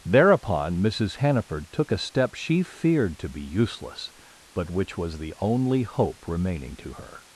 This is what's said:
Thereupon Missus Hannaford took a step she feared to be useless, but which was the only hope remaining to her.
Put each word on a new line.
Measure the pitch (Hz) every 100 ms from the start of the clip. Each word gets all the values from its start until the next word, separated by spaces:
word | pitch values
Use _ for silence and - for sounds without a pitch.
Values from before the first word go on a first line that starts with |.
Thereupon | - 117 185 190 - 80 76 87
Missus | 107 - 101 -
Hannaford | 143 131 - 78 76
took | - 156
a | 101
step | - 131 127
she | - - 165
feared | 180 - 165 160 104 78
to | 76
be | 71
useless, | 69 87 113 - 62 - - - - - -
but | - 87
which | 87 95 -
was | 85 80
the | 78 -
only | 101 123 127 131
hope | 117 - 92 - -
remaining | 85 92 82 64 65
to | -
her. | 62 - 80 -